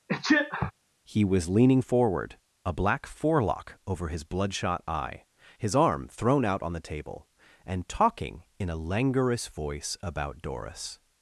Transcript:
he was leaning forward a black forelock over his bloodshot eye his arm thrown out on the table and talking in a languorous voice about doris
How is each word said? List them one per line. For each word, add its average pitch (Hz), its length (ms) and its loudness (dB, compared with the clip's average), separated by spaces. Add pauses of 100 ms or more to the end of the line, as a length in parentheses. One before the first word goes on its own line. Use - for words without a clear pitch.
(1080)
he 107 160 2
was 92 240 4
leaning 123 340 6
forward 98 540 2 (300)
a 90 80 -2
black 101 320 0
forelock - 800 0
over 87 220 -4
his 80 160 -6
bloodshot 95 640 -2
eye 76 340 -6 (360)
his 101 180 -2
arm 95 320 4
thrown 123 380 2
out 98 180 0
on 85 80 -4
the 82 160 -6
table - 400 -10 (380)
and 92 240 -4
talking 95 560 -2 (120)
in 92 120 -2
a 82 80 -4
languorous 120 720 0
voice 73 520 -6
about 71 400 -6
doris - 600 -10 (200)